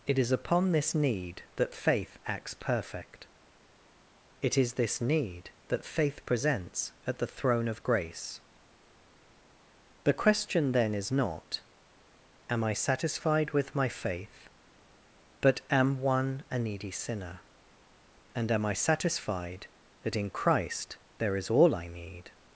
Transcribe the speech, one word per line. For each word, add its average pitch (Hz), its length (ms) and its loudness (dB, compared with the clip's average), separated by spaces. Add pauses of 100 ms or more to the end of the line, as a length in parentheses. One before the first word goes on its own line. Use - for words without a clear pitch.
It 131 140 2
is 120 120 2
upon 180 400 2
this 156 240 0
need 101 480 0 (120)
that - 180 0
faith 117 520 -2
acts; - 280 -6
perfect - 760 -6 (1120)
it 131 160 2
is 123 160 2
this - 260 -2
need 117 520 -2 (160)
that - 180 -2
faith - 400 -2
presents 117 680 -2 (120)
at 131 140 -4
the 120 80 -2
throne 120 400 0
of 113 160 -6
grace. 92 580 -2 (1600)
The 143 100 6
question, 175 580 2
then, 113 240 2
is 101 160 -4
not. 113 500 -2 (880)
Am 117 140 2
I 110 100 2
satisfied 151 760 0
with 143 240 0
my 135 120 2
faith? - 640 -8 (920)
but, 135 280 4
Am 135 300 4
one 135 520 0
a 127 80 -2
needy 104 320 -4
sinner, 92 500 -8 (960)
and 117 160 0
am 107 140 4
I 104 80 0
satisfied 95 960 -2 (360)
that 110 120 -4
in 101 140 -2
Christ - 680 -2 (200)
there 104 180 0
is 95 140 -4
all 139 240 6
I 87 140 -6
need 87 440 -12 (240)